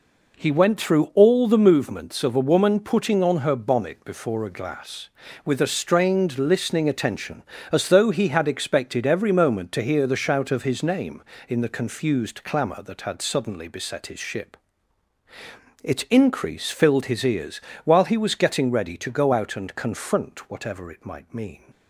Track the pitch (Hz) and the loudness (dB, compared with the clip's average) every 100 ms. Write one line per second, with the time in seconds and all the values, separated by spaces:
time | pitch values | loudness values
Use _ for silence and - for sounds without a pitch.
0 | _ _ _ _ 160 143 196 214 - 156 | _ _ _ _ -2 4 2 2 2 2
1 | 156 - 214 247 240 220 208 156 123 92 | 4 6 8 6 4 6 8 6 2 -10
2 | 73 - 139 123 131 175 208 208 208 226 | -10 -4 0 0 4 4 4 2 0 -2
3 | - 202 180 175 143 131 107 123 87 71 | 2 2 2 0 0 -2 0 0 0 -12
4 | - 92 123 113 107 90 90 - - - | -14 -10 -6 -6 -6 -8 -10 -10 -14 -18
5 | - _ - - - 135 151 - - 175 | -18 _ -20 -12 -4 0 0 -2 2 2
6 | 185 190 185 131 139 185 - 165 151 - | 4 2 0 -2 0 0 0 0 0 0
7 | 127 95 - - - - - 156 - 185 | -4 -4 -10 -16 -18 -20 -2 -2 6 6
8 | 226 165 196 156 151 143 - 147 127 123 | 6 0 0 2 0 -4 0 0 0 -2
9 | 123 170 214 180 160 101 85 - 117 151 | 0 0 2 2 2 0 -4 -6 -2 0
10 | 131 127 - 139 131 127 135 120 156 185 | 0 -2 0 -2 0 -2 -2 -2 -4 -4
11 | 90 71 _ - - 120 117 - 113 - | -8 -12 _ -20 -6 -4 -4 -6 -8 -4
12 | 156 135 107 - - 151 117 - 98 95 | -2 -2 -4 -10 -4 -2 -2 -6 -14 -10
13 | - 87 - 143 113 90 82 92 - 92 | -10 -8 -4 -4 -4 -10 -12 -10 -10 -10
14 | - - - 110 - - _ _ _ _ | -12 -12 -10 -10 -12 -20 _ _ _ _
15 | _ _ _ - - - _ _ - 135 | _ _ _ -20 -20 -20 _ _ -6 -6
16 | - 247 269 - 85 78 - - 156 135 | 4 4 4 0 -8 -8 -10 2 4 4
17 | - 117 127 101 73 - - - - 170 | -2 -2 0 -2 -6 -14 -18 -8 2 4
18 | 185 226 214 - 170 - 127 120 87 90 | 4 0 -2 0 0 2 0 0 -2 -8
19 | - 123 143 120 101 107 95 - 117 101 | -8 -2 2 2 -2 -8 -10 -8 -8 -8
20 | - 196 87 - - 101 117 92 87 78 | -2 -2 -2 -14 -16 -12 -10 -10 -14 -14
21 | - 78 71 117 104 73 _ _ | -14 -16 _ -12 -12 -14 _ _